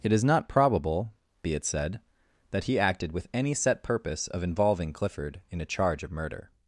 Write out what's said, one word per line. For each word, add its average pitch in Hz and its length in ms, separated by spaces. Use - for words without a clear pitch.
It 107 80
is 107 120
not 147 260
probable, 107 640
be 80 100
it 73 120
said, 80 340
that 98 140
he 127 140
acted 95 320
with 85 220
any 135 200
set - 300
purpose 92 460
of 87 140
involving 87 500
Clifford 76 480
in 85 100
a 80 40
charge 87 380
of - 80
murder. 78 400